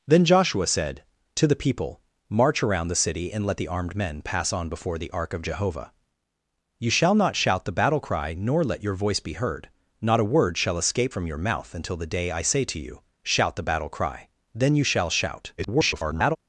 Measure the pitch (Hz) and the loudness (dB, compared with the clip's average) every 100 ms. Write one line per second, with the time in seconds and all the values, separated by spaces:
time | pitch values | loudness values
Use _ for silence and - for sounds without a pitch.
0 | - 165 165 185 180 101 85 - 76 69 | 6 6 8 6 4 0 0 0 -2 -6
1 | _ _ _ - 156 139 139 120 73 - | _ _ _ 0 2 2 0 -2 -6 -8
2 | _ _ _ 107 135 - 117 92 85 - | _ _ _ 2 4 4 0 0 0 0
3 | - 80 87 107 101 92 78 90 90 95 | -2 -2 -4 -4 -2 -2 -2 -4 -4 -4
4 | 92 76 - 92 - 95 82 80 92 82 | -4 -6 -4 -4 -2 -4 -4 -6 -6 -6
5 | 82 90 82 90 82 78 101 76 - _ | -6 -6 -6 -6 -6 -4 -4 -4 -14 _
6 | _ _ _ _ _ _ _ _ 117 - | _ _ _ _ _ _ _ _ -2 4
7 | 165 208 180 - 120 92 - 87 117 151 | 4 6 4 2 2 2 0 0 2 2
8 | - 80 76 85 107 156 147 85 101 92 | -2 -4 -2 -4 0 0 0 -2 -4 -2
9 | 104 98 - 78 117 69 - _ _ _ | 0 -2 -4 -4 -4 -6 -12 _ _ _
10 | 110 113 104 156 101 82 - 85 - - | 2 2 4 4 2 0 -2 0 0 0
11 | 127 - 85 76 98 87 - 87 - 87 | -2 -2 -4 -2 -2 -2 -6 -10 -6 -6
12 | 82 90 87 82 85 143 127 80 64 - | -4 -2 -2 -2 0 0 -2 -6 -10 -14
13 | _ _ - - 92 - 80 80 76 - | _ _ -2 2 2 0 -2 -2 -4 -4
14 | 82 58 - _ _ 113 135 147 131 110 | -4 -4 -18 _ _ 0 4 4 4 0
15 | 85 - 85 - - - - 123 160 - | 0 -2 -4 -6 -14 -8 0 2 2 0
16 | 78 80 120 156 | -2 2 0 0